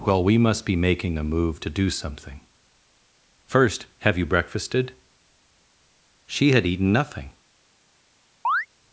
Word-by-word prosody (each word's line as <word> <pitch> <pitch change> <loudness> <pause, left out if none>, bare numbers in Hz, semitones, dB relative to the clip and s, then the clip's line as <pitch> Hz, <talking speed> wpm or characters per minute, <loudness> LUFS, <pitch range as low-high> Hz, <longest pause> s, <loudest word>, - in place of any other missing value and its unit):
"Well, 95 -3 +3
we 105 +5 +5
must 110 -1 +2
be 100 - 0
making 90 -1 0
a - - -5
move 80 +1 -2
to - - -6
do 95 -1 -1
something 70 -3 -8 1.1
first, - - +2
have 105 -4 +2
you 90 - 0
breakfasted?" 125 - -1 1.3
She 140 0 +3
had 120 -7 +5
eaten 95 +2 +1
nothing! 110 - -1
95 Hz, 120 wpm, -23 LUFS, 85-110 Hz, 1.3 s, we